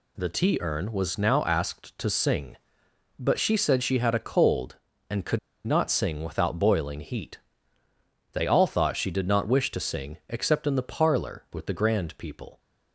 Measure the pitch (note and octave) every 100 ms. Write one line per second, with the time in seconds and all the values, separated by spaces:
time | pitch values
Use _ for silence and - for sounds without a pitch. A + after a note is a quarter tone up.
0 | _ - F2+ - G3 F3+ E2+ D2+ G2+ G#2+
1 | F#2 - G#2 C#3 - E2 F2 - - -
2 | G#2+ - D3+ F2+ C2+ A1 _ _ _ _
3 | _ - B2+ B2+ - A3 - B2+ - B2+
4 | A#2+ A2+ - - C3+ C#2 B1+ - _ _
5 | _ G#2 - A2 _ _ A2+ D#3 - -
6 | F#2+ D2+ E2 - F2 E2+ G2+ F#2 C#2+ D2
7 | D2+ A#2 D#2 - _ _ _ _ _ _
8 | _ _ _ - E2 C3 F#3 - D2+ -
9 | G2 F2+ F2+ G2+ G2+ C3 - - - D#2
10 | C#2 D2+ - A#2 - D3+ D3 C3+ B2+ -
11 | D#3+ C3 B1+ - _ E2+ - F2+ A2 A2
12 | E2 - D#2+ - - - _ _ _